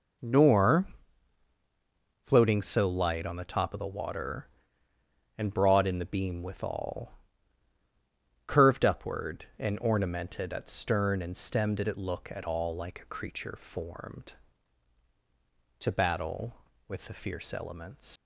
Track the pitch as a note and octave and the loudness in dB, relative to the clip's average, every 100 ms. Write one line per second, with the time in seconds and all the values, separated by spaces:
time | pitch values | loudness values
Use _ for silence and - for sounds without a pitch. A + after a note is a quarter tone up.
0 | _ _ A#2+ C3 D3+ G#2 G2 D#3+ F#3+ - | _ _ 2 6 8 8 6 4 2 -10
1 | _ _ _ _ _ _ _ _ _ _ | _ _ _ _ _ _ _ _ _ _
2 | _ _ - C3 A2 G#2 - A#2 G2 F2+ | _ _ 4 6 6 2 2 2 2 2
3 | F2 E2 F2 F2 F2+ G#2 F#2 - F#2+ G2 | 0 0 -6 -8 -4 -2 -2 -4 -8 -6
4 | - - C2+ G2 - _ _ _ _ _ | -6 -6 -6 -8 -12 _ _ _ _ _
5 | _ _ _ - G#2 F#2+ G2 G2 F#2+ F2+ | _ _ _ -6 -4 2 6 6 4 -2
6 | F2 F#2+ F#2+ F2 F2 F#2+ - G1+ - - | -4 -4 -2 -4 -8 -8 -6 -4 -6 -8
7 | A#2 - _ _ _ _ _ _ _ _ | -12 -16 _ _ _ _ _ _ _ _
8 | _ _ _ _ - D3 C3+ B2 A2 F2+ | _ _ _ _ 0 8 8 8 2 2
9 | - F2 D#2+ E2 - - A#2 G2+ A2+ A2 | -6 -6 -6 -10 -14 -6 -4 0 2 2
10 | F#2 F2 F2+ - F#2 F2 - - - G#2+ | 2 -2 -6 -6 -6 -6 -6 -6 0 2
11 | G2+ G2 F2 F2+ - A#2 G#2+ G#2 F#2+ - | 2 0 -2 -4 -2 0 0 0 -2 -4
12 | F#2 F2 - G2 E2 E2 E2+ E2+ F2 - | -4 -6 -6 -8 -4 -2 -2 -4 -8 -10
13 | - - - - - - - - E2+ - | -12 -10 -8 -8 -10 -12 -10 -8 -8 -10
14 | - - - - _ _ _ _ _ _ | -12 -14 -16 -20 _ _ _ _ _ _
15 | _ _ _ _ _ _ _ _ - G2 | _ _ _ _ _ _ _ _ -4 0
16 | F2+ E2+ E2 F2+ A#2 - _ _ - G2 | 0 0 -4 -6 -8 -12 _ _ -12 -12
17 | - - F#2+ E2+ - F#2 E2+ F2 F2 C#3 | -10 -10 -8 -6 -6 -8 -8 -12 -14 -12
18 | - - | -10 -10